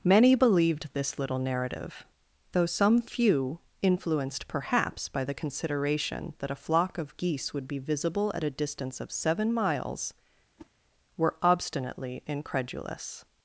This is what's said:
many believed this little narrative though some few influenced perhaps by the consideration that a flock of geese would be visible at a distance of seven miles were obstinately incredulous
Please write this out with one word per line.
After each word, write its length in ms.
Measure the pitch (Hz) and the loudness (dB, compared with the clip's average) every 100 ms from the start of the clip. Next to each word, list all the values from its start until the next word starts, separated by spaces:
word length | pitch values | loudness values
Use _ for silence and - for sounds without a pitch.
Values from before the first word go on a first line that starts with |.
many 300 | 180 196 254 | 6 8 8
believed 580 | 254 247 185 165 151 147 | 8 6 6 4 2 -4
this 260 | 139 139 - | -4 -4 -4
little 200 | 135 131 | -4 -2
narrative 640 | 131 127 127 - - - - _ _ _ _ | 0 -2 -2 -4 -8 -12 -20 _ _ _ _
though 120 | 180 | 0
some 360 | 170 - 202 233 | 0 2 4 4
few 580 | - - 233 147 131 165 _ _ | 2 2 4 4 0 -6 _ _
influenced 640 | 190 185 170 156 135 - - | 2 2 2 0 0 -6 -6
perhaps 640 | 143 - 240 - - - | -6 0 0 0 -6 -6
by 140 | 139 | -4
the 100 | 131 | -4
consideration 1000 | 139 147 - 156 147 143 151 - - - - | -4 -6 -4 -4 -2 0 0 -2 -6 -8 -8
that 120 | 143 | -8
a 40 | |
flock 420 | 139 - 160 185 - | -6 0 2 2 -4
of 180 | 143 - | -8 -4
geese 360 | 180 139 - | -2 -2 -4
would 140 | 147 131 | -6 -6
be 100 | 139 | -6
visible 520 | 135 151 170 190 208 | -2 0 0 0 -2
at 100 | - | -2
a 60 | 151 | -4
distance 500 | 135 147 - 131 - | -2 -4 -4 -8 -6
of 120 | 120 | -10
seven 420 | - 160 170 220 | -2 0 0 0
miles 600 | 233 190 143 - - - - _ _ _ _ - _ _ _ _ - | 0 0 0 -4 -6 -8 -12 _ _ _ _ -20 _ _ _ _ -2
were 200 | 160 - | -2 2
obstinately 800 | 175 180 - 143 127 - 127 127 - | 2 2 0 -4 -6 -6 -8 -8 -6
incredulous 1000 | 143 - 135 127 131 - - - - - _ | -6 -2 -4 -4 -8 -8 -10 -12 -14 -20 _